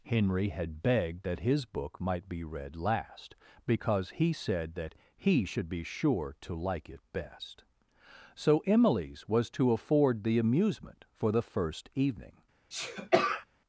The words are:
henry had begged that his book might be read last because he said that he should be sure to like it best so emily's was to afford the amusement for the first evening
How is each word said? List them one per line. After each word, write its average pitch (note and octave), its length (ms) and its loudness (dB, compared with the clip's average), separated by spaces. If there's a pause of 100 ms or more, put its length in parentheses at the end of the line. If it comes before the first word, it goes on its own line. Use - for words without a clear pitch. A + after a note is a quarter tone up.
henry G2+ 440 2
had E2 320 -6
begged F#2 420 0
that F2 180 -4
his C3 240 0
book - 360 -8
might F2+ 260 -2
be E2+ 160 -6
read D2+ 320 -10
last F#2+ 600 -4 (320)
because G#2+ 440 0
he E3 220 0
said E2+ 400 -4
that E2 220 -8 (200)
he D#3 300 2
should F2 240 -4
be E2+ 140 -4
sure E2+ 580 -2
to F#2 140 -8
like E2+ 340 -4
it - 120 -16 (120)
best - 520 -10 (680)
so - 320 2
emily's D3+ 640 2
was A#2 220 2
to B2 200 2
afford B2+ 520 2
the A2+ 160 2
amusement C3+ 720 0
for A2 200 0
the A2+ 120 2
first - 500 -4
evening C3 480 -4 (1300)